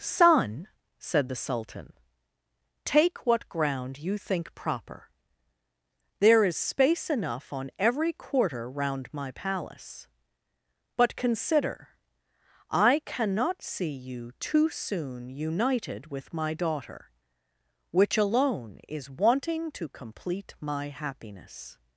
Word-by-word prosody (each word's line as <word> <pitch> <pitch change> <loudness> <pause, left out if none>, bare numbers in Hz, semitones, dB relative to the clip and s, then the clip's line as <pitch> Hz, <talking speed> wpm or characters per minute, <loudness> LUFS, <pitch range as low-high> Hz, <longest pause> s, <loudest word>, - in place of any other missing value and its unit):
"Son," 195 - +5 0.3
said 145 -6 0
the 130 - -5
sultan, 120 -2 -5 0.9
"take 305 +3 +4
what 235 -1 +3
ground 135 -5 -2
you 185 +7 -2
think 185 -5 -4
proper, 140 -9 -6 1.1
there 220 +1 +8
is 180 -4 +1
space 295 +6 +2
enough 150 - -2
on 135 -1 -6
every 280 - +3
quarter 155 - -1
round 135 -1 -4
my 140 -3 -6
palace; 195 +4 -6 0.9
but 245 -1 +4
consider, 245 +6 0 0.7
I 285 +5 +5
cannot 235 - -1
see 165 -6 -4
you 125 -2 -9
too 310 +1 +3
soon 130 - -5
united 160 - -2
with 135 -1 -8
my 155 -1 -2
daughter, 160 -5 -4 0.8
which 195 +4 +4
alone 210 - +1
is 145 -3 -7
wanting 275 - +1
to 170 - -6
complete 175 - -8
my 145 -1 -4
happiness." 130 - -10
165 Hz, 110 wpm, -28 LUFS, -, 1.1 s, there